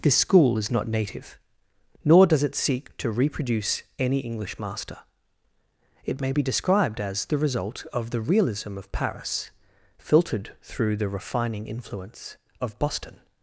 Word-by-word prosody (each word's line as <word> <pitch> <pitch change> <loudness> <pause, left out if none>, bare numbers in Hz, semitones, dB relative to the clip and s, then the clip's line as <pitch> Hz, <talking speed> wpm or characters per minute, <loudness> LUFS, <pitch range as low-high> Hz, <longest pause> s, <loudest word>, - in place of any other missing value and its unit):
This 145 -5 +5
school 140 - +6
is 110 +1 -2
not 120 -3 0
native, 110 -3 -4 0.7
nor 175 +5 +10
does 160 -5 +3
it 145 - -1
seek 135 0 -1
to 120 - -2
reproduce 120 -3 0 0.2
any 130 +1 +1
English 115 -6 -6
master. - - -7 1.1
It 135 - -3
may 135 -1 -1
be 140 +2 +1
described 145 - +1
as 100 0 -2
the 150 - 0
result 125 -8 -2
of 120 -1 -4
the 120 - -2
realism 110 - 0
of 100 0 -12
Paris - - -3 0.5
filtered 140 - +2
through 110 -3 -2
the 105 -1 -2
refining 110 +2 -4
influence 110 -2 -10 0.2
of 110 -4 -5
Boston. 145 0 -3
120 Hz, 145 wpm, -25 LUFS, 105-145 Hz, 1.1 s, nor